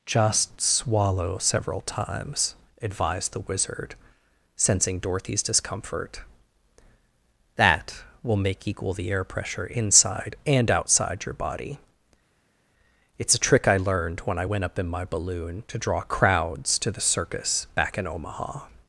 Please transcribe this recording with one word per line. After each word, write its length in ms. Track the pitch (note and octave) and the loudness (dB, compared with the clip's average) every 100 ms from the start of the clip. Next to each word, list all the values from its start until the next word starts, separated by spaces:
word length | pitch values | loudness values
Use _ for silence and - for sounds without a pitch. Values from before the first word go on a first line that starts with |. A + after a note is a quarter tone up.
"Just 540 | - A#2 A2 - - - | 2 4 4 4 0 -2
swallow 760 | - - C3 G#2+ G2+ F#2+ F2 F#2 | 0 2 2 2 4 2 -2 0
several 440 | - - - - | 0 0 -2 -6
times," 720 | - - - - - C#3+ - - _ _ | -6 -4 -4 -4 -6 -2 -2 -4 _ _
advised 520 | A2 F#2+ E2+ F#2 - | -8 -2 0 0 -4
the 60 | - | -6
Wizard, 560 | F#2 F#2+ - - - - - _ _ _ _ - | -4 -2 -2 -4 -10 -14 -20 _ _ _ _ 0
sensing 420 | - F#2+ - F#2 | 2 4 2 0
Dorothy's 440 | F#2+ F#2 - G#2 | -2 -2 -4 -6
discomfort. 800 | - A2 - G2+ - - - - - - _ _ _ _ _ _ _ _ _ _ _ | 0 -2 -2 -10 -6 -8 -8 -12 -18 -20 _ _ _ _ _ _ _ _ _ _ _
"That 460 | - G2+ D#2 - - - - | 4 6 4 -2 -16 -18 -10
will 140 | B2 G2+ | 0 2
make 300 | F#2+ F#2+ - | 0 -2 -6
equal 260 | G2 G2 | -4 -4
the 180 | F#2 F#2 | -4 -2
air 120 | G2 | -2
pressure 420 | F#2 - G2 - | -2 -6 -6 -8
inside 680 | F#2 A#2+ G#2 F#2+ - F#2 - - | -4 -2 6 6 6 -2 -8 -6
and 240 | - C3+ G#2+ | 2 2 4
outside 560 | F2+ - - - F2+ | 2 4 2 2 -4
your 80 | - | -8
body. 460 | - D#2+ - - C#3+ _ _ _ _ _ _ _ _ _ _ _ _ _ - | -6 -6 -6 -10 -12 _ _ _ _ _ _ _ _ _ _ _ _ _ -8
It's 160 | - | 0
a 100 | - | 2
trick 220 | - C3+ - | 6 6 6
I 100 | G2 | 4
learned 440 | F#2+ F#2 E2+ E2+ | 2 0 -2 -4
when 180 | - F2+ | -4 -2
I 60 | |
went 220 | F#2 G2+ | -2 -2
up 140 | - - | -2 -2
in 100 | F2+ | -4
my 160 | F2 | -4
balloon 600 | F#2 E2 F2 F2 E2+ F2+ - | -4 -4 -4 -4 -6 -8 -8
to 100 | A#2 | -6
draw 240 | G#2 E2+ | -2 -2
crowds 760 | - - G#2 F2+ E2 D#2+ - - | -2 4 6 6 2 -4 -2 0
to 100 | - | 0
the 100 | G2 | 0
circus 680 | - - E2+ - - - - | 0 0 -2 -6 -2 -4 -2
back 220 | - D2+ - | 0 0 -2
in 100 | F2+ | -4
Omaha." 640 | E2 D#2 - - C#3+ - - | -6 -8 -8 -8 -8 -14 -20